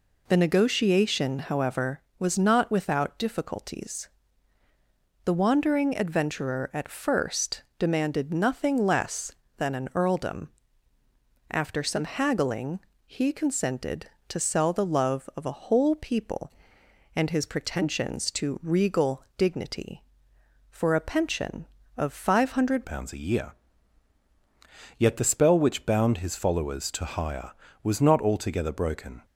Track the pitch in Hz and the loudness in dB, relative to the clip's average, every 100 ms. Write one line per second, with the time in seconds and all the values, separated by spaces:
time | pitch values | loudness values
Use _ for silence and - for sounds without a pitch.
0 | _ _ _ 180 170 185 240 - 214 180 | _ _ _ 4 6 4 2 2 4 4
1 | 214 - 135 135 - 143 131 127 127 139 | 2 0 -2 -4 -4 -2 0 0 -4 -6
2 | _ _ 180 190 196 233 - 208 - 143 | _ _ -2 2 4 4 2 -2 0 -2
3 | 143 _ 226 - - - - - - - | -2 _ -6 -6 -6 -8 -8 -12 -10 -12
4 | - _ _ _ _ _ _ _ _ _ | -14 _ _ _ _ _ _ _ _ _
5 | _ _ - 175 202 277 302 294 277 - | _ _ -2 2 4 4 2 2 0 0
6 | 185 160 151 - 135 131 131 151 - - | 0 0 -2 -2 -4 -4 -4 -6 -8 -6
7 | - 233 - - - - _ _ 170 160 | 0 0 0 -4 -6 -8 _ _ 0 0
8 | 151 151 143 165 220 - 285 269 196 147 | 0 -2 -2 0 0 0 -2 0 2 2
9 | - - - - _ _ 143 135 131 175 | 0 -8 -10 -16 _ _ -4 -4 -4 -2
10 | 180 180 - - 156 _ _ _ _ _ | 0 0 -4 -8 -12 _ _ _ _ _
11 | _ _ _ _ _ - 151 151 143 156 | _ _ _ _ _ -6 -4 -4 -4 -4
12 | 151 - 277 220 139 107 131 180 _ _ | -4 -2 0 2 0 0 -4 -8 _ _
13 | _ - 262 294 302 - 131 127 - 156 | _ -4 -2 0 -2 0 -4 -4 -6 -8
14 | - _ _ 175 - 165 160 175 196 147 | -10 _ _ -6 -2 2 2 0 0 2
15 | 131 135 - - 151 - - 226 294 311 | 2 -2 -6 -8 -8 -8 2 4 4 0
16 | - 233 - - - _ - _ _ _ | -2 -4 -2 -8 -8 _ -20 _ _ _
17 | _ - 160 165 - 160 - - 156 - | _ -2 0 0 -2 -6 -4 -2 -2 -2
18 | - - - - 143 - 165 175 196 180 | -4 -4 -6 -4 -4 -4 0 2 4 2
19 | 139 135 _ - 185 135 - - - - | 0 -2 _ -2 0 0 -8 -10 -10 -14
20 | _ _ _ _ _ _ _ - 165 160 | _ _ _ _ _ _ _ -4 0 2
21 | - 311 320 - - - 160 _ _ - | 0 -2 0 -2 -6 -8 -14 _ _ -4
22 | 143 - - 196 262 269 254 262 - 69 | -4 -2 2 4 4 0 0 0 -4 -8
23 | 65 71 78 113 - - _ _ _ _ | -8 -8 0 0 0 -16 _ _ _ _
24 | _ _ _ _ _ _ - - - - | _ _ _ _ _ _ -20 -20 -20 2
25 | 113 - 123 - 151 175 147 - - 107 | 2 2 -2 4 6 6 4 0 0 4
26 | 113 101 90 - 95 85 73 69 - - | 4 2 -2 -2 0 0 -2 -4 -8 -6
27 | 85 - 80 67 62 - - _ 107 104 | -6 -4 -4 -4 -10 -18 -20 _ -2 4
28 | 147 156 104 104 - 87 80 73 85 78 | 4 6 4 0 -2 -2 -4 -2 -4 -4
29 | 69 62 _ | -10 -16 _